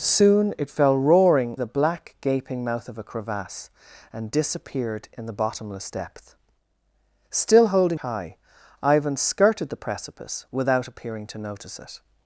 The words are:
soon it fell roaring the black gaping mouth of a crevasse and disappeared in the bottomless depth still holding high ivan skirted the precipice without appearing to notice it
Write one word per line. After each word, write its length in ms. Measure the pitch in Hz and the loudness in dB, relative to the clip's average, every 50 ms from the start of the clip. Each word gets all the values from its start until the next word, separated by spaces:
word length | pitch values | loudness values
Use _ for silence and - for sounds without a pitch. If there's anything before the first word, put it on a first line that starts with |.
| - | -2
soon 520 | - - - 202 202 202 208 208 208 - | 0 2 6 6 6 6 4 2 0 -2
it 100 | - 143 | -4 -8
fell 300 | - - - 147 139 135 | -6 0 2 4 4 4
roaring 600 | 135 135 147 170 185 190 180 160 135 123 120 117 - | 4 6 6 6 8 8 6 6 4 2 -2 -4 -6
the 80 | 127 | -8
black 500 | 110 _ 139 143 160 175 170 _ - _ _ | -4 _ 0 0 0 0 -4 _ -20 _ _
gaping 420 | - 139 135 135 131 - 131 123 123 | -2 0 0 0 -2 -6 -6 -6 -4
mouth 240 | 123 120 120 - - | -4 -4 -4 -6 -10
of 100 | 110 113 | -12 -12
a 60 | 107 | -12
crevasse 680 | - - 113 104 110 107 101 95 - - - - _ _ _ _ - - - - _ | -8 -8 -8 -6 -4 -6 -6 -6 -8 -12 -16 -16 _ _ _ _ -20 -20 -20 -20 _
and 220 | - 117 113 107 | -10 -10 -8 -2
disappeared 800 | - 147 151 - - 160 _ - - 139 120 113 110 107 - _ - - | -2 -2 -2 -2 -6 -10 _ -8 -6 -4 -4 -4 -6 -8 -10 _ -16 -12
in 80 | 113 | -12
the 80 | 113 104 | -10 -4
bottomless 560 | 104 110 110 - - 113 104 98 95 - - | -2 -2 -2 -2 -6 -10 -10 -10 -10 -12 -8
depth 480 | - 95 87 - _ - _ - _ _ _ _ _ _ _ _ _ _ _ _ _ _ _ _ _ _ _ _ | -8 -8 -8 -8 _ -20 _ -20 _ _ _ _ _ _ _ _ _ _ _ _ _ _ _ _ _ _ _ _
still 340 | - - - - 220 233 233 | -8 -6 0 6 6 6 6
holding 320 | 208 190 190 185 175 170 | 6 4 2 2 2 0
high 400 | 156 - 123 113 104 90 82 - _ _ _ _ _ _ _ _ _ | -4 -6 -6 -6 -6 -6 -8 -14 _ _ _ _ _ _ _ _ _
ivan 340 | - 139 147 151 143 147 139 | 2 4 4 4 4 0 -2
skirted 540 | 131 - - - - 196 220 214 - 135 135 | -2 -4 -4 2 4 4 4 4 0 -6 -8
the 40 | 123 | -8
precipice 680 | - - 120 104 - - - - - - - - - - _ | -8 -6 -8 -6 -6 -8 -14 -16 -16 -14 -12 -12 -14 -12 _
without 360 | - 131 131 127 131 127 123 | -4 -2 0 2 2 0 0
appearing 400 | - - - - 120 113 110 107 104 | -4 -14 -14 -12 -10 -10 -10 -12 -12
to 100 | - 110 | -12 -10
notice 400 | 104 104 104 101 - 95 - - | -10 -10 -10 -10 -14 -16 -16 -16
it 200 | - - - - _ _ _ _ _ | -16 -18 -20 -20 _ _ _ _ _